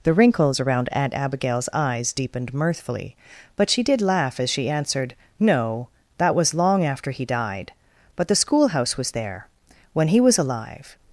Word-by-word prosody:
The 165 Hz, -, +3 dB
wrinkles 165 Hz, -, +5 dB
around 130 Hz, -2 st, 0 dB
Aunt 140 Hz, -2 st, -1 dB
Abigail's 130 Hz, -3 st, -3 dB
eyes 125 Hz, -6 st, -1 dB
deepened 125 Hz, -1 st, -6 dB
mirthfully, 140 Hz, -4 st, -4 dB, 0.4 s
but 205 Hz, 0 st, +2 dB
she 245 Hz, -, +3 dB
did 270 Hz, -1 st, +2 dB
laugh 185 Hz, -10 st, 0 dB
as 125 Hz, 0 st, -1 dB
she 135 Hz, +2 st, -1 dB
answered, 140 Hz, -4 st, -2 dB, 0.3 s
"No, 120 Hz, -, +1 dB, 0.3 s
that 175 Hz, -3 st, +2 dB
was 165 Hz, -2 st, +3 dB
long 180 Hz, +2 st, +2 dB
after 140 Hz, -1 st, -4 dB
he 130 Hz, 0 st, -7 dB
died, 115 Hz, -7 st, -5 dB, 0.4 s
but 175 Hz, -, -2 dB
the 205 Hz, -, +2 dB
schoolhouse 250 Hz, -, +3 dB
was 130 Hz, -1 st, -3 dB
there 105 Hz, -5 st, -8 dB, 0.5 s
when 160 Hz, 0 st, +1 dB
he 225 Hz, +7 st, +5 dB
was 250 Hz, -6 st, +6 dB
alive." 125 Hz, -8 st, -6 dB
140 Hz, 165 wpm, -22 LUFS, 125-175 Hz, 0.5 s, was